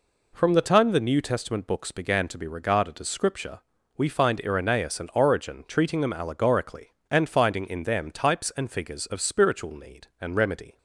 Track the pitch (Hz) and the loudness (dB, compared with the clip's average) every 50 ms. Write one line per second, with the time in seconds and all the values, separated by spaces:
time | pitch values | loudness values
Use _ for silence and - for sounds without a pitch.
0 | _ _ _ _ _ _ - - 170 175 175 170 165 - 175 214 226 233 202 143 | _ _ _ _ _ _ 0 2 2 4 4 4 4 6 6 6 6 6 2 2
1 | 110 117 135 147 - - 123 - - - 117 104 95 - 95 - - - - - | 2 2 2 2 2 0 -4 -4 -2 -4 -4 -4 -2 -2 -4 -4 -4 -10 -10 -8
2 | 90 - 98 98 90 85 - 87 82 80 80 85 82 95 101 104 98 85 78 - | -2 0 0 0 0 -2 -6 -10 -10 -8 -8 -4 0 2 2 4 2 0 -6 -10
3 | 90 - - - - 196 - - - 71 - - _ _ _ _ _ _ _ - | -10 -8 -4 0 0 0 0 -2 -12 -12 -12 -14 _ _ _ _ _ _ _ -2
4 | 135 156 - - 135 123 117 - - 101 98 92 92 104 120 117 85 76 - - | -2 -2 2 2 2 2 2 0 -2 -2 -2 0 0 0 0 0 -2 -4 -6 -10
5 | 85 85 - 120 135 147 123 90 - - 69 67 - - - 151 160 165 - 160 | -10 -2 2 4 4 4 4 2 0 -8 -14 -14 -16 -4 0 0 0 0 0 -2
6 | 147 127 92 82 85 82 78 - - 123 123 101 - - - 78 - _ _ _ | -2 -2 -4 -6 -6 -8 -2 0 2 2 2 2 0 -4 -14 -18 -18 _ _ _
7 | _ _ 143 156 160 - - 139 120 110 98 98 95 92 92 90 82 113 113 98 | _ _ 0 0 0 2 2 4 4 4 2 -2 -6 -4 -6 -6 -2 -2 -2 -2
8 | 76 80 - - - 143 165 - - - - - 135 120 - 98 80 - 76 71 | -4 -6 -6 0 0 0 0 0 -4 -8 -6 -6 -8 -6 -6 -8 -8 -8 -10 -10
9 | - - 101 95 - - - - 202 185 117 - - 80 76 71 - 64 67 - | -8 -8 -6 -4 -4 -2 2 4 4 4 2 -4 -8 -10 -12 -14 -16 -18 -20 -20
10 | - _ _ _ 87 87 87 104 110 98 87 - - - _ _ | -20 _ _ _ -8 -2 0 0 2 0 0 -8 -10 -20 _ _